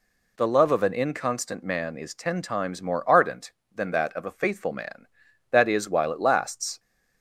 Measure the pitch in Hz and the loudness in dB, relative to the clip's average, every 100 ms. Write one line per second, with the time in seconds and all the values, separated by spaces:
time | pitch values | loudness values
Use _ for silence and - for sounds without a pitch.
0 | _ _ _ - 113 127 156 123 98 120 | _ _ _ -2 2 4 6 4 2 0
1 | 143 143 127 120 - - 95 87 82 76 | -4 -4 -4 -4 -8 -8 -4 -4 -4 -8
2 | - - 175 180 - 107 92 92 92 87 | -14 -8 -6 -6 -4 -4 -4 -6 -4 -4
3 | 107 165 104 62 - _ _ - 98 85 | 4 4 4 -6 -18 _ _ -8 -2 0
4 | 80 87 92 - 202 196 87 67 - - | -2 -4 -10 -4 -4 -2 -6 -6 -12 -16
5 | _ _ _ _ _ 120 113 104 101 85 | _ _ _ _ _ 4 4 2 0 0
6 | 78 78 117 113 - - - - _ _ | 0 0 2 2 0 -10 -10 -12 _ _
7 | _ _ | _ _